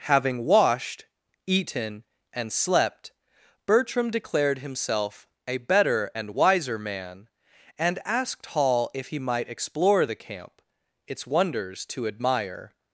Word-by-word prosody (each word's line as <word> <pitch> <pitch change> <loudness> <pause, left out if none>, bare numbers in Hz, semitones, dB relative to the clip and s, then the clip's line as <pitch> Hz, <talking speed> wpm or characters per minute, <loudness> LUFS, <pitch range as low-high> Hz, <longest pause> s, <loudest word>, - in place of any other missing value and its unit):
Having 135 -4 +2
washed, - - +4 0.4
eaten 120 - -1 0.3
and 120 -3 -5
slept, - - +1 0.6
Bertram 235 +2 +3
declared 145 -11 0
himself 110 -7 -4 0.2
"a 125 +1 -2
better 185 +12 +3
and 105 -2 -7
wiser 165 -12 +4
man," 100 -1 -9 0.5
and 175 +3 +1
asked 245 +4 -2
Hall 130 -6 +1
if 130 -1 -7
he 150 - -5
might 120 -3 -2
explore 180 - +2
the 110 - -2
Camp, - - -14 0.5
its - - -8
wonders 145 - -1
to 120 -4 -5
admire. 110 -3 -3
130 Hz, 120 wpm, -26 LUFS, 110-175 Hz, 0.6 s, washed